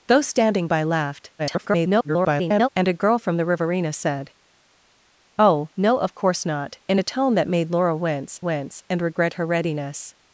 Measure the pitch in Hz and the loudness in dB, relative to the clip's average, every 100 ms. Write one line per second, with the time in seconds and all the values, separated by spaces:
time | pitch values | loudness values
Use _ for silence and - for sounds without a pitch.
0 | - 262 285 - 220 190 170 160 156 165 | 4 2 4 2 2 2 0 0 2 0
1 | 143 143 - - 147 - - 175 165 208 | -2 -8 -18 -6 -4 -4 0 0 2 2
2 | 147 165 180 147 170 208 247 190 185 170 | 2 0 2 0 0 2 2 2 0 0
3 | 202 233 - 170 165 170 165 180 165 151 | 0 0 0 -2 0 0 0 -2 -2 -2
4 | 165 139 139 _ _ _ _ _ _ _ | -4 -4 -8 _ _ _ _ _ _ _
5 | _ _ _ - 214 151 151 - 208 247 | _ _ _ 2 4 4 -2 0 2 2
6 | 175 - 190 175 175 147 147 - - 196 | -2 0 0 0 -4 -4 -8 -12 -2 0
7 | 185 262 269 202 - 175 165 170 180 160 | 0 0 2 2 2 0 0 2 2 0
8 | 175 143 - - 175 151 139 - _ 180 | -2 -4 -6 -8 -4 -4 -6 -12 _ -2
9 | 170 165 170 175 165 170 170 151 139 147 | -2 0 -2 -2 -2 0 0 -4 -6 -8
10 | - _ _ | -12 _ _